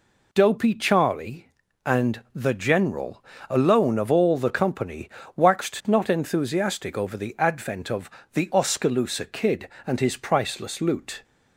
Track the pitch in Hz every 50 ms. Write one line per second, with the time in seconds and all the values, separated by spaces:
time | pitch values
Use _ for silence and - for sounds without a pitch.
0 | _ _ _ _ _ _ _ - 196 214 226 220 - 226 208 220 - - 202 185
1 | 160 120 90 78 80 98 135 175 _ _ _ _ _ _ _ _ _ 143 127 123
2 | 123 120 113 - - _ _ 143 120 135 120 95 95 127 156 185 202 143 87 71
3 | 67 62 - _ _ - - - - - 131 127 135 165 214 233 185 123 110 110
4 | 104 110 147 170 180 175 160 135 123 123 - - 170 131 - - 104 90 76 78
5 | 80 _ - - - - _ - 156 180 190 185 - - - - _ - 208 220
6 | 190 - 180 165 151 - - 165 143 117 147 175 202 202 - - - 98 - 107
7 | 104 98 107 101 101 117 - - 156 165 165 139 - - 104 95 90 - 120 101
8 | 98 - - - - _ _ 151 - - - 190 - - - - - 135 127 127
9 | 120 - - - - - - - - 214 139 - - - - - - - 131 -
10 | 131 123 - - - - 160 143 110 - - - - - - - 160 170 143 82
11 | - - - - _ _ _ _ _ _ _